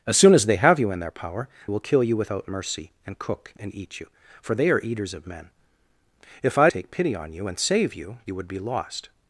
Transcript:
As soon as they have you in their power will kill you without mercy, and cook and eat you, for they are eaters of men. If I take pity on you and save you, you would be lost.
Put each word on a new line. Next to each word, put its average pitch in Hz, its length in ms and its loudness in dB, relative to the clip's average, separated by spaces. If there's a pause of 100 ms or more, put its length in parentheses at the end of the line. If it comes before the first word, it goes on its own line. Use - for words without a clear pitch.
As 113 120 0
soon 196 160 10
as 123 120 6
they 107 120 2
have 147 220 6
you 107 120 0
in 90 80 -6
their 82 120 -8
power 92 360 -8 (200)
will 104 140 -2
kill 135 220 2
you 113 140 2
without 101 320 -4
mercy, 95 440 -8 (140)
and 98 120 -12
cook - 400 -8
and 101 160 -12
eat - 260 -14
you, - 80 -16 (340)
for 117 120 -2
they 147 160 2
are 131 100 2
eaters 104 340 -6
of 78 120 -14
men. 82 240 -14 (920)
If 131 160 2
I 151 120 8
take - 200 -10
pity 131 240 -2
on 80 180 -10
you 92 140 -8
and 90 120 -6
save 196 360 0
you, 90 300 -12
you 95 100 -6
would 90 140 -8
be 95 100 -6
lost. 107 520 -6 (180)